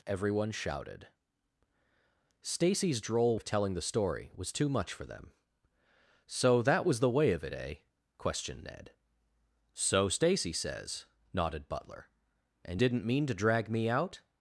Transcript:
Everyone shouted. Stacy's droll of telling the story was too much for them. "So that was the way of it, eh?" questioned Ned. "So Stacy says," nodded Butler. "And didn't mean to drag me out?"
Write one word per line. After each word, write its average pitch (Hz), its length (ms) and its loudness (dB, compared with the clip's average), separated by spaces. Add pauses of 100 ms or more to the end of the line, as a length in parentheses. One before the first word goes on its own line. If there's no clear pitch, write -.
Everyone 104 440 0
shouted. 65 560 -6 (1300)
Stacy's 170 600 0
droll 117 360 2
of 98 100 -4
telling 101 300 0
the 87 80 -2
story 80 520 -2
was - 180 -8
too 147 160 0
much 123 240 -2
for - 120 -12
them. 55 280 -14 (960)
"So 123 360 4
that 143 220 4
was 135 160 2
the 127 100 4
way 131 200 4
of 82 140 0
it, 67 100 -6
eh?" 65 240 -8 (400)
questioned - 460 -6
Ned. - 300 -16 (840)
"So 98 340 2
Stacy 160 440 2
says," - 520 -6 (280)
nodded 80 360 -2
Butler. - 400 -10 (560)
"And 90 160 -4
didn't 120 300 2
mean 135 220 2
to 131 60 -2
drag 107 360 2
me 113 200 0
out?" 147 320 -2 (200)